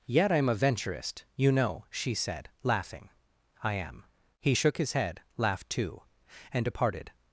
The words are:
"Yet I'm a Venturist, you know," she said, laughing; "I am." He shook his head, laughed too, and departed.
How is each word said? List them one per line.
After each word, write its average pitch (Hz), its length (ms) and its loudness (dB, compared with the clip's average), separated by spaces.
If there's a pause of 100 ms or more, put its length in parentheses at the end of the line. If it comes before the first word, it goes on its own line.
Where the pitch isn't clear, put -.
"Yet 170 260 4
I'm 143 180 4
a 117 60 2
Venturist, 104 680 -2 (100)
you 135 160 6
know," 127 380 0
she - 240 -4
said, - 360 -6 (140)
laughing; 101 460 -2 (540)
"I 107 120 -2
am." 65 300 -8 (360)
He 131 140 4
shook 147 260 2
his 147 140 -2
head, 101 300 -4 (160)
laughed 104 340 -2
too, 90 320 -4 (500)
and 120 120 0
departed. - 480 -2 (200)